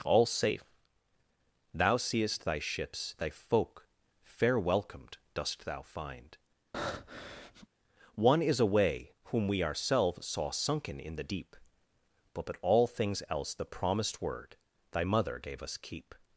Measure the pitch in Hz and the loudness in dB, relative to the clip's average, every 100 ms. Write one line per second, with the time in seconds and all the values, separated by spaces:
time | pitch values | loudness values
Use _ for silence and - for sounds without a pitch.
0 | 69 101 120 - 107 104 - _ _ _ | 6 6 6 2 0 0 -10 _ _ _
1 | _ _ _ _ _ _ _ 82 90 123 | _ _ _ _ _ _ _ 2 4 4
2 | - 113 107 - - 76 - - 73 - | 0 0 0 -2 -2 -2 -4 -6 -6 -8
3 | - - 80 - - 117 - - _ _ | -10 -6 -6 -8 0 0 0 -8 _ _
4 | _ _ - - 113 117 87 95 - 69 | _ _ -20 0 2 2 2 2 0 -16
5 | 60 - _ - - - - 71 - 85 | -18 -20 _ -6 -6 -8 -8 -10 -10 -10
6 | 73 64 60 - _ _ _ - - - | -10 -12 -18 -20 _ _ _ -8 -6 -8
7 | - - - - - - - _ _ _ | -14 -18 -16 -16 -20 -20 -20 _ _ _
8 | - - 113 156 165 123 110 104 92 65 | -14 4 6 6 4 4 4 6 4 0
9 | - _ - 120 101 98 80 - - 131 | -10 _ -4 0 2 2 0 -2 0 2
10 | 92 - - - 73 - - 151 - 69 | 2 0 -8 -4 -4 -4 -2 -2 -4 -10
11 | 71 80 76 95 - - - _ _ _ | -8 -8 -6 -6 -8 -20 -20 _ _ _
12 | _ _ _ - 82 82 90 110 120 - | _ _ _ -10 -8 -4 4 6 4 0
13 | 104 98 - 78 73 - - - 90 101 | -2 -2 -4 -4 -4 -8 -10 -2 0 0
14 | 110 - 82 60 - - _ _ _ 85 | -2 -4 -6 -6 -12 -20 _ _ _ -4
15 | 90 110 82 64 71 67 - - - 82 | 2 2 0 -6 -10 -10 -10 -12 -12 -14
16 | _ - _ | _ -20 _